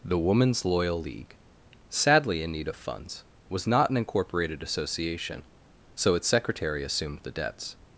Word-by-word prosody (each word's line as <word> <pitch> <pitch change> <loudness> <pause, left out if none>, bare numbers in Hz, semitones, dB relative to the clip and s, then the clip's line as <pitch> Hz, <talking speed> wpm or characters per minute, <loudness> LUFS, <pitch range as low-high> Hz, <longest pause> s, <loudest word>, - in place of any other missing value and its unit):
The 90 - -1
Woman's 115 +8 +3
Loyal 90 -2 +1
League, 80 - -11 0.5
sadly 145 - +5
in 80 0 -5
need 80 0 -6
of - - -7
funds, - - -10 0.2
was 95 +1 -5
not 120 +2 +5
an 130 - 0
incorporated 85 - -2
association, 85 0 -4 0.5
so - - +3
its 85 - -1
secretary 75 -2 +1
assumed 75 +1 -3
the - - -10
debts. - - -7
85 Hz, 150 wpm, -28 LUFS, 80-110 Hz, 0.5 s, sadly